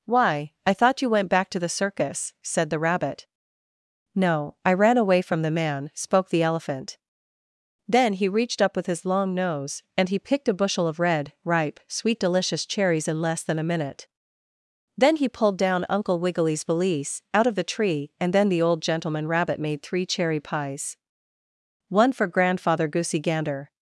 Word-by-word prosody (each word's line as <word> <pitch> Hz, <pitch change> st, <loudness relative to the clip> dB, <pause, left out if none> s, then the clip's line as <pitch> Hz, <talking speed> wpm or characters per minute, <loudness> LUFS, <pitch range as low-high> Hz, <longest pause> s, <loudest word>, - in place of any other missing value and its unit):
"Why, 200 Hz, -11 st, +2 dB
I 190 Hz, -, +5 dB
thought 240 Hz, +8 st, +3 dB
you 260 Hz, -, +1 dB
went 205 Hz, -4 st, +2 dB
back 190 Hz, 0 st, +3 dB
to 190 Hz, -, -3 dB
the 175 Hz, -1 st, -3 dB
circus," 195 Hz, -5 st, -2 dB
said 170 Hz, -4 st, -1 dB
the 165 Hz, -, -2 dB
rabbit. 165 Hz, -2 st, -1 dB, 0.9 s
"No, 165 Hz, -6 st, 0 dB
I 185 Hz, -, +6 dB
ran 215 Hz, +6 st, +5 dB
away 190 Hz, -6 st, +4 dB
from 175 Hz, -2 st, -2 dB
the 160 Hz, -1 st, -1 dB
man," 155 Hz, -3 st, -2 dB
spoke 190 Hz, -1 st, +1 dB
the 170 Hz, -3 st, +2 dB
elephant. 160 Hz, -4 st, -3 dB, 0.9 s
Then 240 Hz, -3 st, +4 dB
he 200 Hz, +1 st, 0 dB
reached 225 Hz, +3 st, 0 dB
up 195 Hz, -, +3 dB
with 185 Hz, -2 st, -3 dB
his 175 Hz, -1 st, -4 dB
long 190 Hz, 0 st, 0 dB
nose, 160 Hz, -6 st, -3 dB
and 185 Hz, -1 st, +3 dB
he 200 Hz, 0 st, -1 dB
picked 275 Hz, +8 st, -2 dB
a 235 Hz, -, +4 dB
bushel 195 Hz, -2 st, 0 dB
of 160 Hz, +1 st, -5 dB
red, 155 Hz, -4 st, 0 dB
ripe, 165 Hz, -3 st, 0 dB
sweet 225 Hz, 0 st, -1 dB
delicious 180 Hz, -3 st, +1 dB
cherries 175 Hz, -7 st, 0 dB
in 160 Hz, -1 st, -2 dB
less 165 Hz, -1 st, -2 dB
than 160 Hz, -2 st, -2 dB
a 160 Hz, +2 st, -3 dB
minute. 155 Hz, -5 st, -4 dB, 0.9 s
Then 295 Hz, +5 st, +6 dB
he 270 Hz, -4 st, 0 dB
pulled 210 Hz, -4 st, +1 dB
down 185 Hz, -1 st, +1 dB
Uncle 195 Hz, -3 st, 0 dB
Wiggily's 165 Hz, -4 st, 0 dB
valise 165 Hz, -3 st, -1 dB
out 220 Hz, +4 st, +5 dB
of 245 Hz, -, 0 dB
the 180 Hz, -, -1 dB
tree 165 Hz, -7 st, -2 dB
and 180 Hz, 0 st, -1 dB
then 200 Hz, +1 st, +5 dB
the 175 Hz, -3 st, +1 dB
old 165 Hz, -1 st, +2 dB
gentleman 160 Hz, -2 st, -2 dB
rabbit 165 Hz, -2 st, 0 dB
made 150 Hz, -1 st, -4 dB
three 185 Hz, -1 st, -3 dB
cherry 165 Hz, -4 st, -1 dB
pies. 145 Hz, -1 st, -5 dB, 0.9 s
One 220 Hz, +7 st, +5 dB
for 220 Hz, -5 st, -1 dB
Grandfather 180 Hz, -3 st, +2 dB
Goosey 170 Hz, +2 st, -1 dB
Gander 150 Hz, -3 st, -3 dB
175 Hz, 180 wpm, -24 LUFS, 160-195 Hz, 0.9 s, I